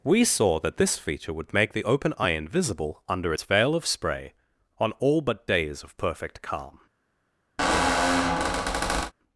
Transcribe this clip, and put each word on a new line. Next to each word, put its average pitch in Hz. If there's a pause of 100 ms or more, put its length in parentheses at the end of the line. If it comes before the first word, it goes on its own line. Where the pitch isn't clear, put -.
We 220
saw 90
that 80
this 190
feature -
would 80
make 104
the 107
open 139
eye 90
invisible 82
under 87
its 78
veil 117
of 165
spray 69 (440)
on 110
all 147
but 120
days 78
of -
perfect -
calm. - (2500)